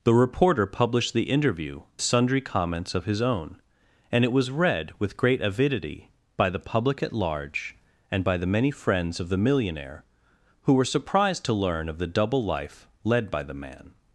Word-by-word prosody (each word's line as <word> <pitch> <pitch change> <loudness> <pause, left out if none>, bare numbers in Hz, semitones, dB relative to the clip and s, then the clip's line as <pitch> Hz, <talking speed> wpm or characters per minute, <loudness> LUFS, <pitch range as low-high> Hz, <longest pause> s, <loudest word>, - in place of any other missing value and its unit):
The 115 -1 +6
reporter 125 - +4
published 120 +4 0
the 115 -2 0
interview 85 - 0 0.2
sundry 125 +2 +3
comments 85 -3 -3
of 90 - -2
his 105 +1 -1
own, 115 -12 -2 0.5
and 120 0 +4
it 125 - +3
was 130 -1 +2
read 170 +5 +1
with 100 -1 -4
great 125 0 +3
avidity 105 - -1 0.3
by - - +3
the - - -5
public 130 +4 -1
at - - -4
large 75 -9 -4 0.3
and 95 -2 -1
by 90 -1 +1
the 90 0 -3
many 115 +9 +2
friends 90 -9 -1
of 90 -2 -6
the 95 - 0
millionaire, 95 - -1 0.6
who 140 - +5
were 130 -1 +4
surprised 180 +8 +1
to 120 - +1
learn 85 -6 -1
of 80 +1 -8
the 90 - -3
double 105 +8 +1
life 95 - -6 0.2
led 115 -2 +1
by 75 -4 -3
the 70 - -12
man. 70 -2 -14
110 Hz, 180 wpm, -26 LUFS, 90-130 Hz, 0.6 s, The